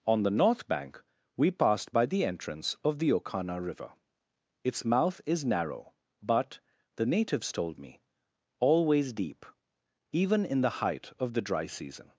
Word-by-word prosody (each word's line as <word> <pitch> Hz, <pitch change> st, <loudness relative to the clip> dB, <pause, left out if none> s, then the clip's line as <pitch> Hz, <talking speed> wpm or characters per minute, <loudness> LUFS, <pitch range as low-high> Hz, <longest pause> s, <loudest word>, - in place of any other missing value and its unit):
On 110 Hz, -1 st, +4 dB
the 100 Hz, -, +2 dB
north 220 Hz, -, +3 dB
bank -, -, -4 dB, 0.4 s
we -, -, +5 dB
passed 105 Hz, -, +2 dB
by 115 Hz, 0 st, +4 dB
the 195 Hz, 0 st, +1 dB
entrance 80 Hz, -3 st, -4 dB
of 150 Hz, 0 st, +1 dB
the 160 Hz, -, +3 dB
Okana 90 Hz, -2 st, -2 dB
River. 90 Hz, -, -8 dB, 0.7 s
Its 125 Hz, -1 st, -2 dB
mouth 125 Hz, +11 st, +2 dB
is 160 Hz, -1 st, 0 dB
narrow, 85 Hz, -, -2 dB, 0.3 s
but, -, -, 0 dB, 0.4 s
the 115 Hz, -, 0 dB
natives 220 Hz, -, +1 dB
told 80 Hz, -3 st, -4 dB
me, 70 Hz, -2 st, -17 dB, 0.6 s
always 150 Hz, -4 st, +4 dB
deep, -, -, -6 dB, 0.7 s
even 195 Hz, +5 st, +2 dB
in 135 Hz, -5 st, +1 dB
the 125 Hz, -2 st, 0 dB
height -, -, -2 dB
of 125 Hz, -2 st, -2 dB
the 115 Hz, -, +1 dB
dry -, -, -2 dB
season. 70 Hz, -1 st, -11 dB
125 Hz, 160 wpm, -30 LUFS, -, 0.7 s, we